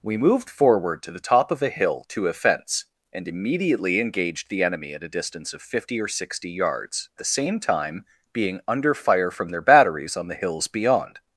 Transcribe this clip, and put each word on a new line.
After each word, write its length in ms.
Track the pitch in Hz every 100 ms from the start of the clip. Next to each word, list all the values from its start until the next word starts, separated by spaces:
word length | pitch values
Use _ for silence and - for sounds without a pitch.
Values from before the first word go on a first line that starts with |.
We 140 | 107 110
moved 320 | 147 254 -
forward 540 | - 139 107 87 82
to 80 | -
the 80 | 87
top 320 | - 123 143
of 100 | 143
a 80 | 139
hill 360 | - 87 65 _
to 160 | - 90
a 60 |
fence 520 | 82 113 85 - - - _ _
and 140 | 90 87
immediately 720 | 87 104 175 185 123 92 92
engaged 500 | 117 98 87 80 -
the 140 | 95
enemy 320 | 90 85 73
at 80 | 73
a 60 | 82
distance 440 | 87 - 85 78
of 80 | 76
fifty 400 | - 117 - 117
or 60 | 104
sixty 420 | - 90 - 90
yards, 600 | 87 87 64 52 - - -
the 80 |
same 340 | - - 147 214
time 460 | - 82 76 87 - _ _
being 280 | 117 98 95 -
under 260 | 127 147
fire 360 | 139 - 92 90
from 180 | - 87
their 140 | 85
batteries 520 | 82 147 110 78 76
on 140 | 92 87
the 100 | 87
hills 300 | 92 80 -
beyond. 500 | 110 113 120 60 - _